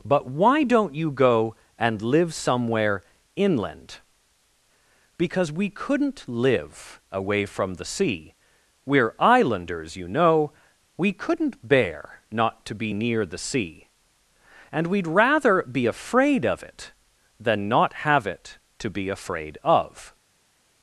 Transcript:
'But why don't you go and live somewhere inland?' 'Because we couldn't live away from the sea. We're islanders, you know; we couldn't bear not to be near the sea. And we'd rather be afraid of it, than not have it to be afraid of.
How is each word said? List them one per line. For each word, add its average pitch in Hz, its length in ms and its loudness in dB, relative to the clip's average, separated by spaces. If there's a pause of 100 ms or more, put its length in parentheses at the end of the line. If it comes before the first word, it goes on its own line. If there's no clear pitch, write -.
'But 139 240 0
why 208 360 2
don't 220 320 2
you 156 160 -2
go 120 440 4 (220)
and 110 240 0
live 151 320 2
somewhere 113 680 0 (320)
inland?' 101 640 -2 (1200)
'Because 175 340 -2
we 185 180 -4
couldn't 277 580 -4
live 117 720 -2 (120)
away 101 340 -2
from 98 300 -4
the 82 100 -12
sea. 87 480 -4 (520)
We're 131 340 2
islanders, 98 760 2
you 90 120 -10
know; 156 460 2 (440)
we 190 160 0
couldn't 311 540 -4
bear 104 640 0
not 113 340 -2
to 113 100 -10
be 107 180 -6
near 110 340 -2
the 85 120 -10
sea. 85 520 -6 (840)
And 160 160 -2
we'd 185 200 -2
rather 220 560 2
be 123 220 -2
afraid 240 600 0
of 92 180 -2
it, - 300 -20 (480)
than 104 280 0
not 151 360 0
have 143 220 2
it - 320 -10 (200)
to 110 120 -6
be 95 180 -4
afraid 80 540 -8
of. - 500 0 (680)